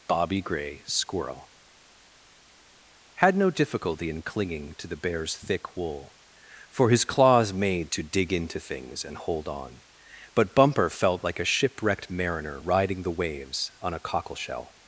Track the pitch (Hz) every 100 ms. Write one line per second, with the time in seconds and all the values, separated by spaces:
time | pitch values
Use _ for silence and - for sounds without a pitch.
0 | - 85 85 98 92 80 73 71 - -
1 | - 92 65 65 - - - - - -
2 | - - - - - - - - - -
3 | - - 180 190 190 156 147 - 87 80
4 | 85 78 - 110 95 80 73 82 85 78
5 | 90 82 80 - - 95 - - 85 71
6 | 69 - - - - - - - 120 120
7 | - - 131 120 107 95 98 90 78 -
8 | 76 95 87 90 82 78 - 69 64 69
9 | 76 73 - 80 76 71 65 64 - -
10 | - - - - 101 - 139 139 85 -
11 | 95 90 87 87 87 - 131 - 107 98
12 | - 90 90 82 76 69 82 92 98 92
13 | 90 85 85 73 65 - - - 92 82
14 | - 87 - 73 - 62 60 -